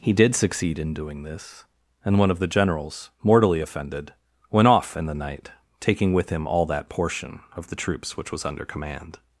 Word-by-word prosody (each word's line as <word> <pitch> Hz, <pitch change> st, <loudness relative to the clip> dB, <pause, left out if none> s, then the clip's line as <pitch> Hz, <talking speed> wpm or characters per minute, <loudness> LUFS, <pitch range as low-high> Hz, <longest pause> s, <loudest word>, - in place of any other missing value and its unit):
He 110 Hz, -, +2 dB
did 115 Hz, +4 st, +6 dB
succeed 90 Hz, -6 st, 0 dB
in 80 Hz, 0 st, -5 dB
doing 75 Hz, -1 st, -9 dB
this; 75 Hz, +1 st, -14 dB, 0.4 s
and 100 Hz, 0 st, +2 dB
one 100 Hz, -2 st, +5 dB
of 90 Hz, -, -4 dB
the 95 Hz, -, 0 dB
generals, 80 Hz, -4 st, -1 dB
mortally 105 Hz, -6 st, +5 dB
offended, 75 Hz, -2 st, -9 dB, 0.4 s
went 110 Hz, +2 st, +6 dB
off 125 Hz, -, +5 dB
in 80 Hz, -, -4 dB
the 80 Hz, -, -5 dB
night, 70 Hz, -1 st, -9 dB, 0.3 s
taking 95 Hz, -, +1 dB
with 90 Hz, -1 st, 0 dB
him 80 Hz, -1 st, -4 dB
all 85 Hz, +1 st, +2 dB
that 75 Hz, -2 st, -5 dB
portion -, -, -5 dB
of -, -, -11 dB
the -, -, -9 dB
troops -, -, -5 dB
which -, -, -9 dB
was -, -, -6 dB
under -, -, -7 dB
command. 75 Hz, -1 st, -10 dB
80 Hz, 200 wpm, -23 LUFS, 75-100 Hz, 0.4 s, did